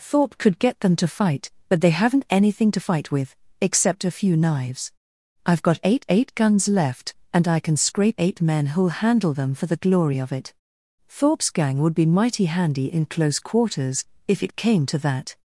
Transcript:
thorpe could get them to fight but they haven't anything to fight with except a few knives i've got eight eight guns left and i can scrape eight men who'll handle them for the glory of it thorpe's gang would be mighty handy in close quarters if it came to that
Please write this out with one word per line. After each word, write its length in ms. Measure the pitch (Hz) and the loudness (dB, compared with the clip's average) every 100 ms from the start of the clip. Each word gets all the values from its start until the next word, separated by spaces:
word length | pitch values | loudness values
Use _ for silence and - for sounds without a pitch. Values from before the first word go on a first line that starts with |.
thorpe 380 | - 294 277 - | 0 0 0 2
could 180 | 220 170 | 0 2
get 220 | 247 - | -2 0
them 160 | 190 | 0
to 120 | 170 170 | 0 -2
fight 440 | - 196 139 - - _ | -2 -2 -2 -8 -20 _
but 100 | 180 | 2
they 120 | 175 | 2
haven't 340 | 160 233 277 - | 2 2 0 0
anything 420 | 190 208 - 220 | 2 2 2 0
to 80 | 196 | 0
fight 340 | - 160 - | -2 -4 -2
with 240 | 143 135 _ - _ | -4 -4 _ -20 _
except 440 | 190 - 196 175 | -2 0 0 0
a 80 | 185 | -4
few 240 | - 196 160 | -2 0 2
knives 560 | 165 143 127 127 - _ _ _ _ _ | 2 0 -4 -8 -12 _ _ _ _ _
i've 160 | - 170 | 0 2
got 200 | 175 160 | 2 0
eight 240 | 190 254 - | 0 0 2
eight 260 | 185 269 | 0 0
guns 320 | - 214 208 202 | 0 2 2 2
left 480 | 202 139 127 - - _ | 2 0 -4 -12 -18 _
and 140 | 180 170 | 0 2
i 140 | 160 | 0
can 160 | 165 151 | 0 -2
scrape 420 | - - 208 - | -2 0 0 0
eight 220 | 175 - | -2 0
men 360 | 165 156 143 156 | 0 0 -2 0
who'll 260 | 185 147 | -2 0
handle 300 | 220 233 180 | 0 2 0
them 220 | 143 135 | -2 -4
for 120 | 135 165 | -4 -4
the 140 | 165 | -2
glory 380 | 185 185 156 135 | 2 2 2 -2
of 120 | 131 | -4
it 220 | 135 - _ _ _ _ _ _ | -8 -10 _ _ _ _ _ _
thorpe's 400 | - 285 320 - | -2 0 0 -2
gang 300 | - 143 139 | -2 -2 0
would 160 | 160 | 0
be 120 | 160 160 | 2 2
mighty 380 | 180 240 - | 2 0 0
handy 480 | 180 175 170 135 135 | -2 0 -2 -2 -4
in 140 | 165 156 | -4 -4
close 320 | - 151 143 | -2 -2 -2
quarters 680 | - 226 226 - 131 131 - - - | -2 0 0 -2 -6 -6 -10 -12 -4
if 140 | 196 | -2
it 140 | 185 - | -2 -4
came 280 | 214 208 135 | 0 2 0
to 120 | 151 | -2
that 380 | 147 131 - - _ | -2 -4 -8 -18 _